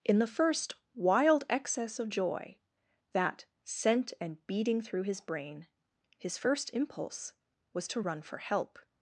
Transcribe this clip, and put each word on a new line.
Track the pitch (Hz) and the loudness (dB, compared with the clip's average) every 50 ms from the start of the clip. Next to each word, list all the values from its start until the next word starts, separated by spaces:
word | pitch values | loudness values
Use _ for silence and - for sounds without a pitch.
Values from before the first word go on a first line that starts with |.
| _ | _
In | - 202 | 6 4
the | 208 226 | 4 4
first | 226 - - 320 330 302 - - - - _ _ _ _ | 2 2 2 2 4 4 0 -4 -8 -12 _ _ _ _
wild | 240 180 180 185 233 285 320 311 285 277 | 0 4 4 6 6 8 8 6 6 4
excess | - 226 277 277 - - 254 233 220 - - | -2 -2 -2 -2 -4 -4 -4 -4 -6 -4 -6
of | 233 220 | -6 -4
joy, | 202 196 185 170 - - - - 190 _ _ _ _ _ _ _ _ _ _ _ | -2 -2 0 0 -2 -4 -8 -12 -18 _ _ _ _ _ _ _ _ _ _ _
that | _ 190 180 - - - - _ _ _ _ | _ 0 0 0 -2 -4 -20 _ _ _ _
sent | - - - - 220 226 247 262 - - _ | -12 -10 0 2 4 4 4 0 -2 -8 _
and | 175 165 160 - _ | -8 -8 -8 -10 _
beating | - 190 208 220 240 226 226 | -4 -2 0 0 2 0 0
through | 220 - - 185 | -2 -2 -4 -2
his | 190 202 196 190 | -2 -2 -4 -6
brain, | _ - 160 147 139 147 151 147 170 _ _ _ _ _ _ _ _ _ _ _ | _ -6 -6 -6 -6 -10 -14 -16 -18 _ _ _ _ _ _ _ _ _ _ _
his | - 180 - | -10 -8 -8
first | - - 247 285 277 - - - | -2 0 2 2 2 -2 -6 -2
impulse | 233 294 - - - - - - - - - _ _ _ _ _ _ _ _ | -2 -4 -2 -4 -8 -8 -8 -8 -12 -14 -14 _ _ _ _ _ _ _ _
was | _ 175 - | _ -8 -6
to | - - 233 | -4 -6 -4
run | 202 180 160 151 151 | -2 -2 -4 -6 -8
for | - - - | -12 -12 -12
help. | - - 202 185 - - _ - _ _ _ _ | -4 -2 0 -2 -2 -4 _ -20 _ _ _ _